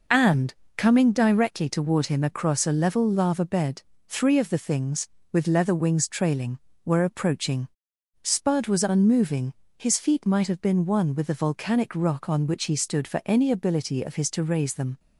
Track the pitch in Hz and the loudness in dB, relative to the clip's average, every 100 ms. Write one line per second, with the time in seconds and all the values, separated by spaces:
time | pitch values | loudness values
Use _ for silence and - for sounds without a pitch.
0 | _ 254 240 143 131 - - - 220 240 | _ 4 4 2 -2 -6 -16 0 4 6
1 | 254 214 220 208 226 - 151 - 151 160 | 4 4 2 2 0 -2 -4 -2 0 0
2 | 143 143 147 - 170 143 170 151 175 233 | 0 0 -2 -2 -2 0 0 0 0 0
3 | 226 196 180 170 170 185 147 139 _ - | 0 0 0 0 -2 -2 -2 -6 _ -20
4 | _ - 262 285 233 165 - 139 127 147 | _ -2 2 2 0 -4 -2 -4 -2 -6
5 | - - _ 175 165 165 180 170 165 160 | -8 -16 _ -2 2 2 2 0 0 0
6 | - - 175 139 123 127 - - - 170 | -2 -2 -2 0 -4 -8 -14 -14 -2 0
7 | 180 - 180 135 - 131 131 _ _ _ | 0 0 -2 -2 -2 -4 -6 _ _ _
8 | _ _ - - - 285 220 196 196 190 | _ _ -6 -2 0 0 0 0 2 4
9 | 202 247 170 139 131 - _ _ 247 - | 4 4 2 -2 -4 -10 _ _ -4 -2
10 | - 294 196 196 196 175 202 190 170 214 | 0 0 2 0 0 -2 0 0 2 0
11 | 160 139 156 151 156 147 - 233 - 165 | 0 -2 -4 -2 -2 -2 -2 -2 0 -2
12 | 170 143 - 151 147 165 - 147 - 156 | -2 -2 -2 -2 0 -2 -2 -4 -2 -4
13 | 139 165 - 226 269 214 190 165 - 131 | -2 -6 0 0 2 0 0 -2 -2 -6
14 | - 151 147 - 160 165 143 - 131 131 | -4 -6 -4 -4 -2 -2 -2 -4 -6 -8
15 | _ | _